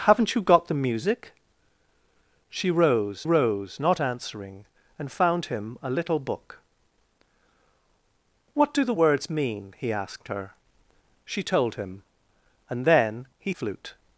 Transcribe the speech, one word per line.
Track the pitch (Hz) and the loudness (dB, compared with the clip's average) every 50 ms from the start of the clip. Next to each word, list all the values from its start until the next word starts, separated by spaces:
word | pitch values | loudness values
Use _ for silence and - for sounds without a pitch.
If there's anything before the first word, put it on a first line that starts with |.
| - | 6
"Haven't | - 214 226 226 - - | 6 6 6 4 0 0
you | 226 | -2
got | 185 - 175 170 - | 4 6 6 6 6
the | - 160 | 0 -2
music?" | 143 135 127 113 110 127 190 240 - - - _ _ _ _ _ _ _ _ _ _ _ _ _ _ _ _ _ _ _ _ _ _ _ _ | -2 0 0 -2 -2 -2 -2 -4 -4 -8 -20 _ _ _ _ _ _ _ _ _ _ _ _ _ _ _ _ _ _ _ _ _ _ _ _
She | - - - 185 | -10 -4 -2 0
rose | 170 170 170 151 123 113 104 101 101 - - | 4 4 4 4 4 2 0 -2 -6 -8 -2
rose, | 156 170 156 131 113 104 101 98 95 - - | 2 4 4 4 4 0 -2 -4 -8 -8 -2
not | 139 170 185 - | 0 0 2 2
answering, | 147 127 123 123 - - - 107 98 98 98 98 104 _ _ _ _ _ _ - | 0 -2 -2 -6 -10 -12 -12 -12 -12 -12 -14 -18 -20 _ _ _ _ _ _ -12
and | 151 131 | -10 -10
found | - - 185 170 170 175 170 | -2 0 2 2 2 0 -2
him | - 135 107 104 110 123 - | -4 -6 -6 -6 -8 -10 -10
a | - 131 | -8 -6
little | 131 165 165 - 165 151 | -4 -4 -2 -2 -4 -2
book. | 135 123 104 - _ _ - - _ _ _ _ _ _ _ _ _ _ _ _ _ _ _ _ _ _ _ _ _ _ _ _ _ _ _ _ _ _ _ _ _ _ _ _ _ _ _ | -2 -4 -6 -6 _ _ -20 -20 _ _ _ _ _ _ _ _ _ _ _ _ _ _ _ _ _ _ _ _ _ _ _ _ _ _ _ _ _ _ _ _ _ _ _ _ _ _ _
"What | 285 294 285 | 2 2 2
do | - 294 269 | 2 -2 0
the | 233 | 0
words | 233 165 165 156 143 139 - - | 2 2 4 4 4 0 -2 -6
mean?" | 160 156 143 123 107 101 101 95 95 | -4 -4 -2 -2 -4 -6 -10 -14 -12
he | _ - 117 110 | _ -6 -4 -4
asked | 104 98 - - - _ | -4 -6 -8 -12 -18 _
her. | - 104 101 95 95 - _ _ _ _ _ _ _ _ _ _ _ _ _ _ | -8 -8 -8 -8 -10 -16 _ _ _ _ _ _ _ _ _ _ _ _ _ _
She | - - 208 | -10 -8 -8
told | - - 196 156 127 117 - | -4 0 2 2 2 2 -2
him. | - 101 92 92 98 _ _ _ _ _ _ _ _ _ _ _ _ _ _ | -6 -8 -8 -10 -16 _ _ _ _ _ _ _ _ _ _ _ _ _ _
And | 131 123 127 | -8 -2 2
then | 156 170 139 117 107 107 117 131 _ _ _ | 4 4 4 4 2 -4 -8 -14 _ _ _
he | _ 202 | _ -8
flute. | 185 - - 107 95 _ - - - _ _ _ _ | -6 -4 -6 -6 -6 _ -14 -20 -20 _ _ _ _